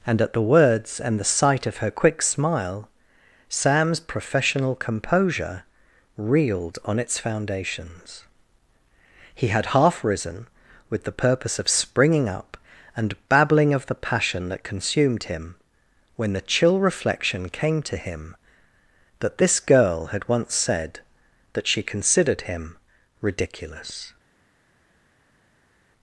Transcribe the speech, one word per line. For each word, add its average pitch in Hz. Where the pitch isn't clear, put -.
And 113
at -
the 113
words 117
and 113
the 95
sight 139
of 110
her 107
quick -
smile 107
Sam's 156
professional 131
composure 113
reeled 107
on 110
its -
foundations. 95
He 127
had 110
half 151
risen, 98
with 107
the 104
purpose -
of 98
springing 143
up -
and 107
babbling 147
of 135
the 127
passion -
that 92
consumed 117
him, 85
when 107
the 95
chill 175
reflection 104
came 156
to -
him 80
that -
this -
girl 90
had 101
once 120
said 82
that -
she -
considered 110
him 82
ridiculous. -